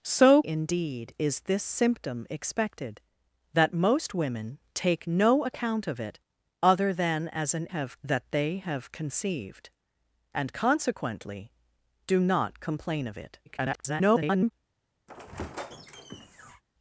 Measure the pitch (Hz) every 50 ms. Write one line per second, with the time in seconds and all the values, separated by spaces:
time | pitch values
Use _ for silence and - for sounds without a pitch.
0 | _ - - - 262 262 277 294 294 - 160 156 156 151 175 175 170 151 131 120
1 | 117 - - - 151 147 135 - _ - 190 202 - - - - 240 240 240 -
2 | - - 123 120 117 - - 151 - - - - 220 208 _ - 143 113 104 -
3 | _ _ _ _ _ _ _ _ _ _ - 165 160 - - 165 175 202 254 320
4 | - - - 180 156 131 120 113 107 110 135 - _ _ _ - - 180 170 -
5 | - 170 165 180 208 226 254 294 311 247 - - 240 233 220 220 208 180 131 117
6 | 113 107 - - _ _ _ _ _ _ _ _ - 185 190 175 196 196 185 165
7 | 175 165 160 156 165 165 - 160 156 143 - 160 165 - 185 160 139 123 - _
8 | - 135 147 123 _ _ - 147 147 151 180 190 180 180 147 131 - - - -
9 | 160 143 - - - 202 180 139 98 92 - - - - _ _ _ _ _ _
10 | _ _ _ _ _ _ _ - 143 127 - - - 240 285 311 - 262 - -
11 | - 120 110 - - - 101 98 101 - _ _ _ _ _ _ _ _ _ _
12 | _ - 190 185 180 180 190 156 117 98 - - - - 151 147 - - 156 151
13 | 131 113 98 90 80 - - _ _ - - - 131 135 135 - - 135 147 156
14 | 185 202 226 214 147 156 196 185 196 233 _ _ _ _ _ _ _ _ _ _
15 | _ - - - - - - - - - - - - - - - - - - 1077
16 | - - - - - - - - - - - - _ _ _ _